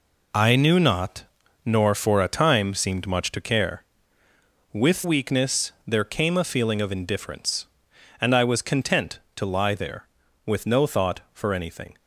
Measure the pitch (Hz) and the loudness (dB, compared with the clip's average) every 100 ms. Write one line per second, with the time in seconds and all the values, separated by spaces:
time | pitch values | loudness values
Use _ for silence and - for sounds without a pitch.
0 | _ _ _ 110 110 123 151 180 156 90 | _ _ _ 0 4 4 4 4 4 2
1 | 92 - - _ _ _ - 110 104 101 | -4 -10 -20 _ _ _ 0 2 4 2
2 | 110 101 92 - 160 120 98 95 98 95 | 2 2 2 2 4 4 2 -2 -2 -4
3 | 95 90 - - - 113 90 85 _ _ | -2 -2 -2 -8 -2 0 0 -4 _ _
4 | _ _ _ _ _ _ _ 104 139 180 | _ _ _ _ _ _ _ 0 2 2
5 | 175 151 123 131 131 - - _ - 110 | 0 -2 0 0 0 -2 -4 _ -2 -2
6 | 104 - 160 180 175 131 113 107 101 95 | -2 -2 0 0 -2 -2 0 -2 -2 -4
7 | 90 101 - 73 - - - _ _ _ | -4 -6 -6 -8 -6 -8 -10 _ _ _
8 | - - 120 127 123 117 - 143 - 170 | -20 -4 2 2 2 0 -2 -2 0 -2
9 | 104 - _ - 98 92 101 101 82 - | -2 -14 _ -8 -4 -2 -2 -2 -6 -10
10 | _ _ _ _ - 104 107 123 147 104 | _ _ _ _ -4 -4 0 0 2 0
11 | 92 87 _ - 107 92 82 - - - | -2 -4 _ -6 -4 -2 -6 -12 -16 -18